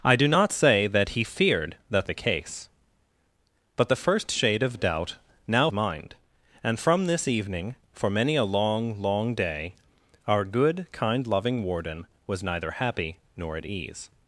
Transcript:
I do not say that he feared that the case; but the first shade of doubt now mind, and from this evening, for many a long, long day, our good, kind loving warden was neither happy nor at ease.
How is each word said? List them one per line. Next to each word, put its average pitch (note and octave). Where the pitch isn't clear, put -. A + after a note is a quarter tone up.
I B2+
do C3+
not F3+
say G#2
that G2+
he A#2
feared F#2
that G2
the -
case; -
but B2
the B2+
first -
shade A2
of A#2+
doubt E2+
now B2+
mind, G2+
and A2+
from F3+
this E3+
evening, G2+
for -
many A#2
a C#3
long, G#2+
long G2+
day, E2+
our G#2
good, D3
kind A#2+
loving A2+
warden E2+
was F#2+
neither E2+
happy F2+
nor D#2+
at D#2+
ease. -